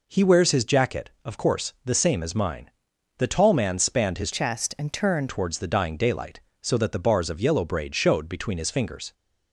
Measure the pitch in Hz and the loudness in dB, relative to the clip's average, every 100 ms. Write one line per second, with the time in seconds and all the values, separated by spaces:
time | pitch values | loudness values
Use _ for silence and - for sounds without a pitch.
0 | _ - 190 175 175 139 110 135 131 - | _ 2 6 6 6 2 2 2 2 -4
1 | - _ - - 160 98 - _ 123 120 | -10 _ -12 -2 0 0 -4 _ -4 0
2 | 175 104 82 101 95 65 69 _ _ _ | 2 0 -2 -2 -2 -4 -16 _ _ _
3 | _ _ 127 - 208 160 101 92 - 127 | _ _ -2 4 4 6 2 0 0 0
4 | 101 90 104 - 135 117 - - 147 - | 0 -2 -6 -2 -4 -4 -6 -6 -8 -2
5 | 202 165 135 - 90 78 90 101 85 78 | 0 0 -4 -4 -4 -4 -2 0 -2 0
6 | 120 78 - - _ _ - 120 110 107 | -2 -2 -8 -14 _ _ -4 -2 0 0
7 | 113 101 82 82 127 143 82 85 71 - | 2 2 0 -2 0 0 0 -4 -4 0
8 | 180 95 80 90 - 87 80 139 104 - | 2 2 -2 -8 -4 -4 -4 -4 -4 -8
9 | - _ _ _ _ | -14 _ _ _ _